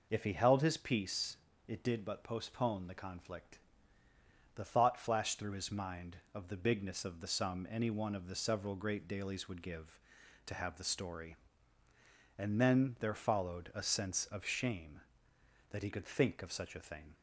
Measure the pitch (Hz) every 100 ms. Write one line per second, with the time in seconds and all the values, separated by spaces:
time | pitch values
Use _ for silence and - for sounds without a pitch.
0 | _ 110 107 92 120 135 160 - - 117
1 | 95 - - - _ _ - 110 123 117
2 | 104 98 - 113 - - 120 98 90 92
3 | 95 90 - 87 - - _ _ _ -
4 | _ - - - - - 101 120 120 -
5 | - 110 104 - 104 98 - 104 95 90
6 | 87 87 - 104 87 98 104 113 98 90
7 | 98 82 95 - 98 90 92 113 117 107
8 | 107 101 87 95 - 110 101 98 104 104
9 | 90 101 98 95 - 87 87 82 80 -
10 | - - - - - 90 90 82 90 -
11 | 92 85 82 82 - _ _ _ _ _
12 | - - - - 104 107 127 127 131 117
13 | 107 107 - 107 90 87 85 104 - -
14 | 95 - - 104 - - 127 95 78 69
15 | - _ _ _ - _ _ 104 101 101
16 | 85 - 127 - 92 - 90 90 - 78
17 | 76 76